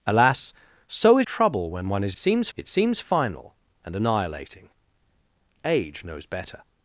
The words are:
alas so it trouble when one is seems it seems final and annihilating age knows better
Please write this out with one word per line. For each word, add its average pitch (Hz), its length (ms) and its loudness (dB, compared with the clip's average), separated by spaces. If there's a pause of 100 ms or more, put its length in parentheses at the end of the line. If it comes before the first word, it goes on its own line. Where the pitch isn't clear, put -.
alas 120 460 2 (340)
so 233 320 6
it 254 80 2
trouble 107 460 0
when 90 180 -6
one 98 160 0
is 95 120 -4
seems 220 400 0
it - 100 -10
seems 220 320 0
final 117 560 -2 (300)
and 85 100 -10
annihilating 95 720 -2 (960)
age 110 400 -2
knows 76 220 -10
better - 380 -12 (200)